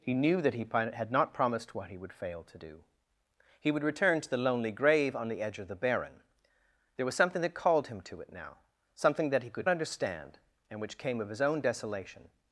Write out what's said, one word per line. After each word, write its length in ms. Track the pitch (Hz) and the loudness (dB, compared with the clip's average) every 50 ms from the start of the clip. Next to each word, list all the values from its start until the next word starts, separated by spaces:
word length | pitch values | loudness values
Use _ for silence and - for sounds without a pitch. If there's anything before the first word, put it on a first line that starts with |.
He 140 | _ 127 127 | _ 0 0
knew 260 | 127 139 156 180 185 | 2 4 4 2 4
that 140 | 156 135 117 | 2 2 2
he 100 | 120 110 110 - | 0 -4 0 2
had 380 | 117 110 113 113 117 113 107 | 2 2 0 -2 -4 -4 2
not 220 | 123 139 156 - - | 4 4 4 2 2
promised 420 | - 135 120 117 113 - - - | 2 2 2 2 -2 -4 -6 -8
what 160 | 107 95 87 | -8 -8 -8
he 60 | 98 | -10
would 160 | 90 95 90 - | -12 -12 -12 -10
fail 300 | - 101 90 85 85 82 | -8 -8 -8 -8 -8 -12
to 140 | - - | -14 -18
do. 280 | 87 82 78 78 80 _ _ _ _ _ _ _ _ _ _ _ _ _ _ _ _ | -16 -16 -16 -16 -18 _ _ _ _ _ _ _ _ _ _ _ _ _ _ _ _
He 100 | - 151 | -2 0
would 140 | 147 151 147 | 0 2 0
return 380 | 151 147 - 196 185 165 156 | 0 0 2 4 4 4 2
to 80 | - - | 0 -2
the 80 | 135 123 | -2 2
lonely 340 | 123 131 127 120 113 110 | 2 2 2 2 0 -2
grave 420 | 104 107 131 147 156 151 143 135 127 | -2 2 4 6 6 6 4 0 -2
on 140 | 117 113 113 | -4 -4 -4
the 140 | 113 90 | -4 -4
edge 160 | 107 107 104 - | -4 -6 -6 -8
of 100 | 101 90 | -10 -10
the 80 | 101 | -6
Barren. 460 | 90 127 127 120 98 78 69 69 - _ _ _ _ _ _ _ _ _ _ _ _ _ _ _ | -2 0 2 2 2 -2 -4 -12 -20 _ _ _ _ _ _ _ _ _ _ _ _ _ _ _
There 80 | - 127 | -4 -2
was 100 | 127 - | -2 4
something 280 | - 180 180 - 180 | 4 2 4 4 -2
that 120 | 165 170 - | -2 -2 -4
called 340 | - - 185 165 151 135 - | 0 2 4 4 4 2 -2
him 120 | 117 98 | -12 -12
to 200 | 90 - - 82 | -12 -12 -14 -14
it 100 | - - | -14 -14
now, 240 | 92 90 78 71 69 _ _ _ _ _ _ _ _ | -14 -14 -14 -14 -16 _ _ _ _ _ _ _ _
something 340 | - - 151 143 - 160 143 | 2 2 2 4 4 0 2
that 140 | 135 131 | 2 0
he 80 | 127 117 | -2 -2
could 180 | - 117 104 | -8 -2 0
understand, 720 | - 180 165 160 - - - 139 104 90 80 71 69 - - _ _ _ _ _ _ | 0 0 0 -2 -6 -4 -4 -4 -4 -4 -8 -10 -14 -18 -20 _ _ _ _ _ _
and 100 | 107 107 | -8 -8
which 160 | 107 104 - | -8 -8 -10
came 240 | - - 139 123 117 | -8 -6 -4 -4 -4
of 80 | 107 101 | -4 -6
his 120 | 110 107 | -2 0
own 200 | 139 143 156 156 | 0 2 2 2
desolation. 680 | 131 123 113 - - 110 104 98 90 - - - - - _ _ _ _ | 0 0 0 0 -6 -6 -6 -6 -8 -12 -18 -20 -20 -20 _ _ _ _